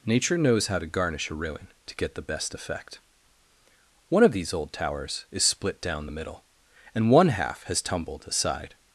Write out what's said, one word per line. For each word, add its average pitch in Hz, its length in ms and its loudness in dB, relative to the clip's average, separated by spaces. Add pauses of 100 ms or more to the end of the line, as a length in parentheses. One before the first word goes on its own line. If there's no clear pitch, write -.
Nature 123 320 2
knows 127 300 4
how 92 120 -2
to 85 80 -6
garnish 85 420 -2
a 85 60 -6
ruin 78 320 -8 (180)
to - 100 -14
get 80 200 -6
the - 80 -10
best - 320 -6
effect. - 440 -10 (1080)
One 196 140 6
of 214 80 8
these 90 220 -4
old 78 200 -4
towers 73 580 -6
is - 120 -2
split - 360 0
down 76 280 -6
the 76 60 -10
middle, - 360 -10 (480)
and 113 180 2
one 165 180 10
half 87 340 -2
has - 180 -2
tumbled 73 460 -6
aside. - 480 -4 (180)